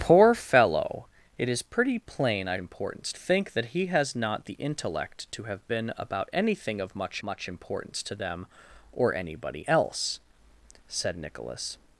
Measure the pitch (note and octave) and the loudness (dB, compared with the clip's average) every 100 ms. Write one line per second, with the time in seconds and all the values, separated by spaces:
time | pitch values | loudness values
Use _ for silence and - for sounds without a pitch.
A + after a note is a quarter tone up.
0 | - F3 A3 A#3 - B2+ G#2+ D2+ - - | 10 10 10 6 6 8 8 4 -2 -6
1 | - _ _ - A#2+ A#2+ - - B3 A#3+ | -14 _ _ -4 -2 -2 -2 0 0 0
2 | - - C3 G#2 F#2 F#2 F2+ - G2 - | -6 -2 0 0 -2 -4 -6 -6 -8 -6
3 | - - - F#3+ G3 A2+ A#2 E3+ F#3+ F3 | -12 -10 0 0 0 -4 -2 -2 0 0
4 | C#3 B2 A2 G#2+ - - C#3 D3 G2 D#2 | 0 -2 -2 -4 -8 -6 -6 -4 -4 -4
5 | C#2+ - - - A2 G2 - A2+ A2+ - | -6 -10 -14 -12 -8 -10 -4 -4 -4 -6
6 | - G2 - D#3+ A3 G3+ - G#2 F#2 G2 | -6 -6 -2 0 0 -2 -4 -4 -6 -6
7 | F#2 - G2+ F#2+ - F2+ - G2 - - | -6 -6 -8 -8 -10 -12 -6 -8 -6 -10
8 | - G#2 F#2+ F2 F2+ - - - - - | -8 -6 -6 -6 -10 -18 -20 -20 -16 0
9 | A#2+ F2+ E2+ D#2 - C#2+ - D#3 G2+ - | 2 2 -6 -8 -8 -8 0 2 2 -4
10 | - - _ _ - - - - - - | -6 -8 _ _ -20 -20 -20 -20 -10 -6
11 | G2+ F2 D2+ - A#1+ A#1+ - - _ | -6 -6 -10 -10 -10 -10 -10 -12 _